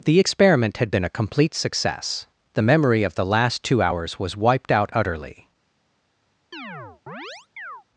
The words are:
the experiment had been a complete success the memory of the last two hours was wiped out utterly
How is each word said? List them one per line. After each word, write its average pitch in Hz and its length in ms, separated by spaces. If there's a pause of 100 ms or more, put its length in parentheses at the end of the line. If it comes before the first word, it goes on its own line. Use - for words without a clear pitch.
the 156 160
experiment 170 600
had 113 120
been 95 140
a 85 60
complete 143 440
success - 720 (280)
the 120 80
memory 120 420
of 95 140
the 98 100
last 113 380
two 117 180
hours 87 340
was 92 200
wiped 117 340
out 107 220
utterly 82 560 (2500)